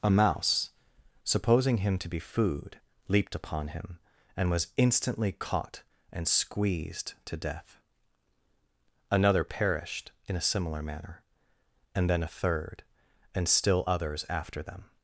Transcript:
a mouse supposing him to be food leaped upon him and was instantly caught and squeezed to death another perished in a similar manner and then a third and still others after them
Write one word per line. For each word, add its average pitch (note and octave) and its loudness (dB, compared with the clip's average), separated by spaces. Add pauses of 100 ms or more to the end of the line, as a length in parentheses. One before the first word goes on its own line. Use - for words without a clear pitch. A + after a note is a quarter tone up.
a G#2+ 4
mouse - 2 (520)
supposing B2 2
him F#2+ 0
to F2 -8
be E2 -4
food D#2+ -2 (300)
leaped G2+ 2
upon D#2 -4
him E2+ -10 (360)
and F#2 2
was E2+ 2
instantly A#2 2
caught - -6 (280)
and E2+ -4
squeezed F2 -2 (120)
to D#2+ -8
death D#2 -8 (1300)
another G2 6
perished - -4 (160)
in F#2+ -2
a F2 -2
similar D#2+ -2
manner D2+ -10 (720)
and F2+ 2
then F2 2
a D#2 -4
third - -4 (520)
and F2+ 0
still F2+ 2
others E2 -2
after D#2+ -6
them F#2 -12 (180)